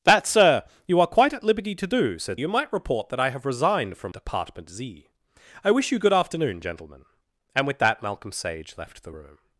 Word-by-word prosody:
"That, -, -, +7 dB
sir, -, -, +6 dB, 0.2 s
you 180 Hz, -1 st, +3 dB
are 175 Hz, -, +6 dB
quite 265 Hz, -, +4 dB
at 275 Hz, -, -10 dB
liberty 220 Hz, -1 st, 0 dB
to 190 Hz, +2 st, -6 dB
do," 220 Hz, -, -1 dB
said 80 Hz, -, -7 dB
You -, -, -5 dB
might -, -, -1 dB
report -, -, -4 dB
that 125 Hz, -, -8 dB
I 130 Hz, +1 st, +2 dB
have 140 Hz, 0 st, -11 dB
resigned 130 Hz, -3 st, -1 dB
from -, -, -11 dB
Department -, -, -9 dB
Z. 100 Hz, -, -14 dB, 0.5 s
I 200 Hz, -, +3 dB
wish 275 Hz, +5 st, +2 dB
you 255 Hz, -, 0 dB
good 205 Hz, -1 st, +3 dB
afternoon, 160 Hz, -, 0 dB
gentlemen," 80 Hz, -6 st, -12 dB, 0.5 s
and 135 Hz, +1 st, +1 dB
with 140 Hz, 0 st, -4 dB
that 110 Hz, 0 st, +2 dB
Malcolm 105 Hz, -1 st, -9 dB
Sage 80 Hz, -4 st, -8 dB
left -, -, -15 dB
the 85 Hz, -, -17 dB
room. 80 Hz, -3 st, -20 dB
135 Hz, 215 wpm, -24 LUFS, -, 0.5 s, That